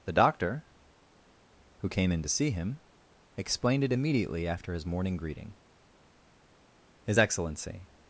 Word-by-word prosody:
The - - -6
doctor, - - +4 1.1
who - - -3
came 95 -1 +2
in 80 -2 -1
to 75 - -7
see 145 - +3
him, 100 - -5 0.5
explained 130 +3 +1
it 135 - +1
immediately 125 - +1
after 90 +1 -4
his 85 -3 -6
morning 90 +1 -2
greeting. 75 -4 -10 1.5
"His 105 +2 +3
Excellency 85 -8 +2
90 Hz, 125 wpm, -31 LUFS, 85-125 Hz, 1.5 s, doctor